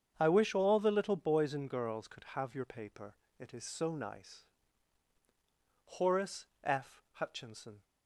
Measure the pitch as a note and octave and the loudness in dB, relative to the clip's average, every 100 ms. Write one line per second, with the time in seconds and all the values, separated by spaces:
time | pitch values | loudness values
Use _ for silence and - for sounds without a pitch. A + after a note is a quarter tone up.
0 | _ _ D#3+ F#3+ A3 G3 G3 G#3+ G#3+ G#3 | _ _ 6 6 4 2 4 6 4 2
1 | G3 G3 - D#3 D3+ C#3+ C#3 B2+ A#2 A2 | 0 -2 2 2 2 -2 -4 -4 -2 -4
2 | - - - C#3+ C3 C3+ B2+ A2+ G#2+ - | -8 -18 -10 -6 -6 -6 -8 -10 -14 -14
3 | G#2 _ _ _ B2+ A#2+ - - E3 D#3 | -16 _ _ _ -16 -12 -12 -4 -4 -4
4 | G#2 G#2 - - _ _ _ _ _ _ | -8 -10 -18 -20 _ _ _ _ _ _
5 | _ _ _ _ _ _ _ _ _ - | _ _ _ _ _ _ _ _ _ 0
6 | F#3 F#3 G3 - - _ - C3+ C3 - | 2 2 -2 -10 -16 _ -2 -2 -4 -20
7 | _ - - - A#2+ A2 A#2+ G#2 _ _ | _ -10 -8 -8 -12 -16 -18 -20 _ _